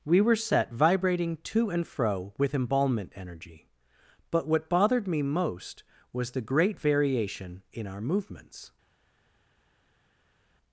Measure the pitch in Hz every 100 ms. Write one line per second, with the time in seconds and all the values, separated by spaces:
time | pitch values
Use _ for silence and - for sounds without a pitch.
0 | 143 180 214 220 - 143 104 113 156 190
1 | 185 180 170 165 - 220 226 175 165 -
2 | 113 98 98 - 139 135 120 139 139 117
3 | 92 - 90 85 85 80 _ _ _ _
4 | _ _ _ 165 147 156 - 175 208 247
5 | 190 156 139 160 165 87 - - _ _
6 | _ 123 123 131 113 139 190 202 147 147
7 | 143 127 101 - 92 92 _ 110 101 98
8 | 117 196 196 80 - - - _ _ _
9 | _ _ _ _ _ _ _ _ _ _
10 | _ _ _ _ _ _ _